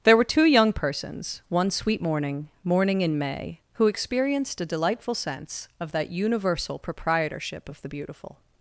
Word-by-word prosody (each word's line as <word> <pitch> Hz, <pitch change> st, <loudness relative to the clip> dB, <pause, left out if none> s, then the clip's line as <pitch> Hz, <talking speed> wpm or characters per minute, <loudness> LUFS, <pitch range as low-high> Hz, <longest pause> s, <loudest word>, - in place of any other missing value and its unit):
There 225 Hz, 0 st, +10 dB
were 235 Hz, -, +6 dB
two 310 Hz, +6 st, +4 dB
young 225 Hz, -8 st, +7 dB
persons, 145 Hz, -6 st, -5 dB
one 180 Hz, +2 st, +2 dB
sweet 215 Hz, +3 st, -1 dB
morning 150 Hz, -3 st, -3 dB, 0.2 s
morning 190 Hz, +2 st, +2 dB
in 160 Hz, -4 st, +1 dB
May, 145 Hz, +3 st, -5 dB
who 220 Hz, -2 st, +4 dB
experienced 265 Hz, +3 st, -1 dB
a 175 Hz, -, -3 dB
delightful 175 Hz, +9 st, -2 dB
sense 155 Hz, -4 st, -6 dB
of 170 Hz, -2 st, -7 dB
that 155 Hz, +1 st, -3 dB
universal 195 Hz, -, -1 dB
proprietorship 165 Hz, -4 st, -3 dB
of 140 Hz, +1 st, -15 dB
the -, -, -9 dB
Beautiful. 145 Hz, +1 st, -12 dB
175 Hz, 160 wpm, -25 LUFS, 155-220 Hz, 0.2 s, There